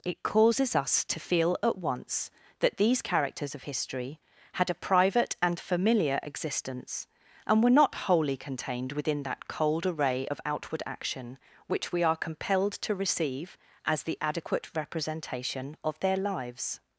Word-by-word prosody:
It 180 - -5
causes 230 +4 +4
us 135 - +3
to - - -2
feel 170 +1 +2
at 235 -4 +2
once, 155 -8 -3 0.3
that - - +2
these 235 +6 +4
characters 145 0 -1
of 145 - -11
history 135 +1 -4 0.3
had 180 0 +1
a 175 - -6
private 190 +5 +4
and 175 -1 +3
familiar 180 -6 +2
existence, 135 -3 -5 0.4
and 215 0 +5
were 245 +4 +7
not 295 - +6
wholly 155 -7 +3
contained 130 -1 -5
within 150 0 -1
that 130 - -6
cold 155 +2 0
array 140 -7 0
of 145 - -4
outward 150 +1 -3
action, 130 +1 -6 0.3
which - - -2
we 175 0 +2
are 160 -1 +4
compelled 190 +6 0
to 210 - -2
receive 165 -5 -1 0.3
as 155 -3 +1
the 165 - -3
adequate 155 +2 -2
representation 150 -3 -4
of 155 -1 -1
their 190 0 +2
lives. 150 -11 -3
160 Hz, 150 wpm, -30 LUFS, 140-185 Hz, 0.4 s, were